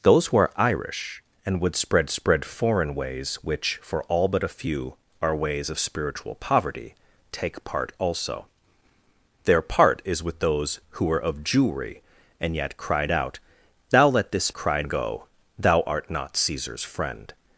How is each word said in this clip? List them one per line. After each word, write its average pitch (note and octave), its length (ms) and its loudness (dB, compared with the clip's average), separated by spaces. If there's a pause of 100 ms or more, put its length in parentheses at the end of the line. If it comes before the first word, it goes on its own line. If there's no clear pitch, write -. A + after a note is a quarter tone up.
Those D3 240 8
who B2 100 2
are F#2+ 180 6
Irish G2 640 -2 (240)
and F#2+ 160 0
would F2 140 0
spread E2 340 2
spread D#2 360 2
foreign F#2+ 500 0
ways, C2 480 -6
which, - 380 -4
for - 240 -6
all F2 240 2
but F#2+ 160 2
a E2+ 40 -2
few, C2+ 480 -6 (260)
are D#2+ 140 0
ways D2 340 -4
of D#2 80 -6
spiritual - 580 -6
poverty, D2 600 -2 (360)
take - 320 -6
part - 360 -6
also. E2+ 480 -4 (1000)
Their E2+ 160 6
part - 420 4
is E2 200 -4
with E2 160 -6
those D2+ 400 -2 (120)
who - 140 -2
were D#2+ 160 0
of D2+ 220 -4
Jewry, D2 580 0 (380)
and E2 160 -2
yet C#2+ 220 -4
cried D2 340 0
out,' C2+ 260 0 (500)
Thou C#3 220 6
let B2 220 2
this - 240 -2
cried D2+ 340 -2
go C2 420 -4 (320)
thou E2+ 300 4
art D2+ 240 -4
not C#2+ 240 -6
Caesar's C2 480 -6
friend.' B1 500 -8 (240)